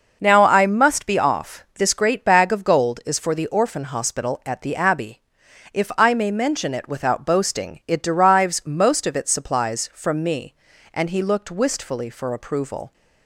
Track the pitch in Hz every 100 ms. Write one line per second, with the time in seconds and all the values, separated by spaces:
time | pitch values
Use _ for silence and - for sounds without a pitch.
0 | _ _ 202 202 202 190 196 208 285 -
1 | - 196 143 95 - - _ - 196 -
2 | 214 254 - 180 185 208 196 156 120 120
3 | - 147 170 160 160 196 240 147 135 127
4 | 117 - 123 135 - 123 139 143 180 147
5 | 110 113 _ _ _ - - - 202 -
6 | 226 240 208 208 262 302 151 131 - 139
7 | 131 123 139 180 196 - 92 113 - 165
8 | 170 165 185 190 190 170 156 151 208 302
9 | 175 139 - - - 127 113 117 - -
10 | 175 151 170 143 - _ _ _ _ -
11 | 165 185 190 202 - 175 269 - - 127
12 | 120 - 131 120 - 143 135 - - _
13 | _ _